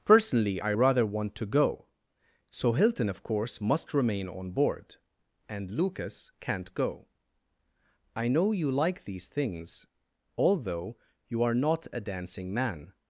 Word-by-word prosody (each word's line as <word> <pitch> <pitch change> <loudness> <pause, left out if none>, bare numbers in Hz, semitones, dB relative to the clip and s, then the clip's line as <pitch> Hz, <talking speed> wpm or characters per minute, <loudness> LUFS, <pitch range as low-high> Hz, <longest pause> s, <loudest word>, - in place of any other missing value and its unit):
Personally 120 - +6
I 105 0 0
rather 125 +2 +5
want 105 0 -4
to 110 - -4
go. 145 +8 +2 0.6
So 120 - +5
Hilton 135 - +3
of 95 - -9
course 110 +2 -2
must 135 +10 0
remain 110 -9 +1
on 95 0 -8
board, - - -1 0.5
and 100 -2 -7
Lucas 185 - -3
can't 90 -1 -4
go. - - -2 1.1
I 115 +1 -1
know 170 - +3
you 160 -10 0
like 160 +7 0
these 95 -2 -5
things, 90 - -4 0.5
although 110 - +1 0.3
you 115 -1 -2
are 120 -1 +3
not 155 +6 +1
a 120 - -4
dancing 95 -1 -3
man. 110 - -3
115 Hz, 140 wpm, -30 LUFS, 100-140 Hz, 1.1 s, Personally